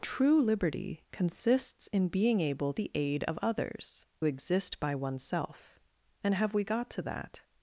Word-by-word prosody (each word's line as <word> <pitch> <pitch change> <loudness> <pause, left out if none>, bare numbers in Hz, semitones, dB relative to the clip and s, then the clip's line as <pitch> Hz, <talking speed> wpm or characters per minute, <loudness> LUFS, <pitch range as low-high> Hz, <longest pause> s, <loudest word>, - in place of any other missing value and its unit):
True 295 +4 +4
liberty 190 - -1
consists 240 +9 +2
in 195 -3 +2
being 205 +3 +3
able 140 -2 -1
the 215 - -3
aid 145 0 0
of 160 0 -3
others, 225 -1 -3 0.2
exist 165 +7 0
by 145 -2 -1
oneself, 135 -1 -4 0.4
and 200 -1 +2
have 210 +2 0
we 205 - +3
got 220 +4 -2
to - - -5
that? - - -8
190 Hz, 150 wpm, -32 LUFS, 150-220 Hz, 0.4 s, True